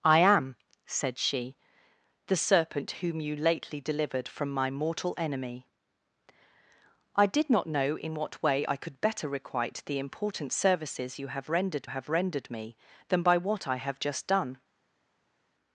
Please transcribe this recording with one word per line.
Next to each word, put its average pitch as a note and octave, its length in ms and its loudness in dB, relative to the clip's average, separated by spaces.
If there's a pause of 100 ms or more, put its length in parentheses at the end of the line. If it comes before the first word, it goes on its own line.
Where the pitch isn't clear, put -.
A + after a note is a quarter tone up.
"I D#3+ 160 8
am," E3+ 360 6 (300)
said - 340 -4
she, B2+ 360 -2 (680)
"the F#3+ 100 2
serpent E3 560 2
whom E3 300 -4
you D3+ 140 -2
lately D#3 440 0
delivered D3 480 -2
from - 220 -4
my C3+ 220 0
mortal D#3+ 440 -2
enemy. C3 520 -4 (1500)
I G#3 120 6
did C#4+ 220 0
not G#3 180 4
know D3 300 0
in D#3+ 180 -6
what - 260 -6
way C#3+ 260 2
I C#3 100 -2
could - 240 -12
better G#3+ 280 0
requite - 560 -4
the C#3+ 140 -2
important C#3+ 540 -6
services D#3 680 0
you C#3 100 -8
have C3+ 220 -8
rendered E3+ 400 -2
have C3+ 220 -8
rendered E3 420 -2
me A2+ 260 -8 (320)
than F3 140 2
by F3 160 6
what F#3+ 280 -2
I C3 100 0
have C3 220 -4
just - 280 -4
done. D3 320 0 (1160)